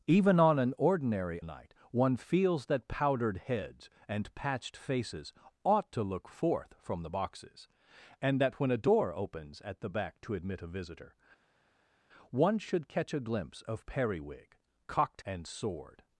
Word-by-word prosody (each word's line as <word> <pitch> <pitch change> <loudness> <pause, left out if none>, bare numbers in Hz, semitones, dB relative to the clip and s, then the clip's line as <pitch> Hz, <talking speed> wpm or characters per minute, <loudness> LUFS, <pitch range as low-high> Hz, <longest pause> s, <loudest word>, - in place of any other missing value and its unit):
Even 190 +3 +8
on 160 -2 +9
an 130 0 +3
ordinary 105 - +2
night 80 -4 -14 0.2
one 130 +1 +4
feels 170 - +2
that 135 -7 0
powdered 120 -9 +1
heads - - -5 0.2
and 105 -1 -4
patched 140 -3 -4
faces 115 - -4 0.3
ought 205 0 +4
to 115 - -2
look 95 -3 -5
forth - - -1
from 85 - -6
the 80 - -9
boxes, 95 +2 -7 0.5
and 135 0 +3
that 130 +1 +2
when 135 -2 +2
a 125 - +3
door 210 - +4
opens 80 -7 -8
at - - -10
the - - -5
back - - -5
to - - -6
admit 95 +1 -5
a 85 - -10
visitor, 85 -1 -11 1.1
one 170 - +4
should 185 -6 -2
catch 170 -2 -3
a 150 - 0
glimpse 115 - -5
of 110 -1 -7
periwig, 100 - -4 0.3
cocked - - +1
and 90 -5 -7
sword. - - -7
120 Hz, 160 wpm, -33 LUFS, 95-150 Hz, 1.1 s, on